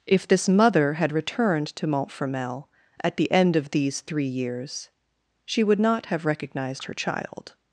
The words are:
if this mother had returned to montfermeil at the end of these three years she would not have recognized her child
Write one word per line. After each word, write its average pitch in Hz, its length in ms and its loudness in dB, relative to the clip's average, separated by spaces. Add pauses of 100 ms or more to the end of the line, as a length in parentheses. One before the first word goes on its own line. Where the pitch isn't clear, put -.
if 190 200 2
this 190 220 2
mother 185 440 6
had 156 180 0
returned 156 560 0
to - 180 -8
montfermeil 135 800 -4 (360)
at 170 140 -2
the 165 140 0
end 180 240 4
of 143 140 0
these 139 320 -2
three 151 260 -4
years 127 640 -6 (560)
she - 180 0
would 208 180 4
not 226 280 0
have 165 180 -4
recognized 135 600 -4
her - 80 -10
child - 640 -8 (180)